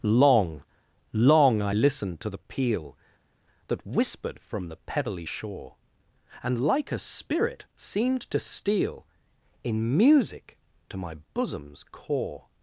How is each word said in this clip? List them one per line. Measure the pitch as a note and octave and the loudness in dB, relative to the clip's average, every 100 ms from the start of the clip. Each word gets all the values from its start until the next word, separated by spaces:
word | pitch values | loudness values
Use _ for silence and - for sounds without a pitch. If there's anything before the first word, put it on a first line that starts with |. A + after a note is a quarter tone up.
Long, | G#2+ A#2 C#3 A#2+ F2 D2+ - _ _ _ _ | 2 4 6 6 2 -6 -16 _ _ _ _
long | G#2+ B2+ D#3 C#3 G#2+ | 2 6 6 6 4
I | G2+ | 0
listened | G2+ C#3 - G2 E2+ | 2 2 2 -6 -6
to | G#2+ | -8
the | F#2+ | -8
peal, | _ - B2+ G2+ D2+ - _ _ _ _ _ _ - | _ -2 0 -2 -6 -18 _ _ _ _ _ _ -6
That | G#2+ G2 | -4 -2
whispered | C#3 B3+ - F2 D2 | 0 0 -2 -8 -10
from | _ G2+ F2 | _ -6 -6
the | D#2+ | -10
pebbly | - D3+ C3 F2+ | -4 -4 -4 -6
shore, | E2 - G#2+ F#2 C2 _ _ _ _ _ _ - | -8 -8 -8 -10 -14 _ _ _ _ _ _ -8
And | B2+ A#2+ | -4 0
like | C#3 C#4+ - | 0 0 -2
a | A3 | -4
spirit | - - - D#4+ F#2 C#2 - | -4 -6 -4 -2 -2 -4 -18
seemed | _ - G3+ B3+ C4 - | _ -4 0 0 -2 -2
to | - | -4
steal | - - - G#3 G#2+ C#2 _ _ _ _ _ _ | -4 -4 0 0 0 -4 _ _ _ _ _ _
In | A#2+ A2 A2+ C#3+ | -2 0 2 4
music | B3+ D4+ F#3+ D2 - _ _ _ _ | 6 6 4 -6 -16 _ _ _ _
to | F#2+ | -6
my | F2 D#2 - | -6 -8 -8
bosom's | A#3 A3+ F#2+ D2 D2 | -4 -4 -4 -8 -16
core. | - - - C#3+ F#2+ D2 _ _ | -16 -18 -4 -2 -2 -8 _ _